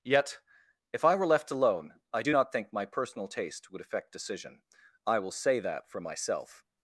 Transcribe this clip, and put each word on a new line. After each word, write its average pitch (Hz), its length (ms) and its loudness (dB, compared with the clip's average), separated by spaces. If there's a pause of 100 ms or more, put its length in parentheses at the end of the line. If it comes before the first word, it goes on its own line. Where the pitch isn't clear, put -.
Yet, 139 360 2 (520)
if 147 140 -2
I 175 100 8
were 190 120 0
left 156 240 4
alone, 104 500 2 (100)
I 117 120 -2
do 143 120 2
not 135 220 4
think 110 200 -4
my 101 140 -4
personal 120 420 -6
taste - 440 -8
would 92 100 -12
affect - 300 -6
decision; - 520 -12 (440)
I 110 140 2
will 95 100 -6
say 131 300 0
that 90 280 -6
for 98 120 -10
myself. 80 640 -8 (180)